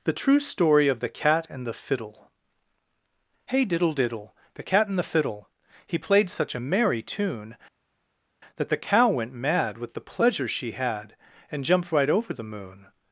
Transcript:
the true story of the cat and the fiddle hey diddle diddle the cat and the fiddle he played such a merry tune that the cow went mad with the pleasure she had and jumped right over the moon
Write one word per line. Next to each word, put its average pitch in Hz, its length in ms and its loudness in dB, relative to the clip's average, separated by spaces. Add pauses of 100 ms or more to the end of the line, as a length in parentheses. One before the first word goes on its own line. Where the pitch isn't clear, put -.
the 156 100 -2
true 277 260 4
story 151 480 4
of 127 120 0
the 117 100 -4
cat 160 380 2
and 127 200 -8
the 113 80 -6
fiddle - 560 -6 (1120)
hey 262 200 2
diddle 170 280 0
diddle 117 400 -2 (220)
the - 80 -12
cat 202 240 4
and 196 100 -2
the 180 60 0
fiddle 120 440 -2 (380)
he - 140 -4
played 196 280 4
such - 280 -4
a 120 40 -4
merry 143 440 0
tune 117 540 -6 (1000)
that - 140 -4
the 156 80 0
cow 233 300 2
went 131 280 -2
mad 127 420 -2
with 117 160 -8
the - 80 -6
pleasure 208 460 0
she 117 240 -4
had 107 420 -6 (380)
and 143 120 -6
jumped 175 280 2
right 139 180 2
over 202 240 0
the 120 80 -8
moon 101 460 -12 (240)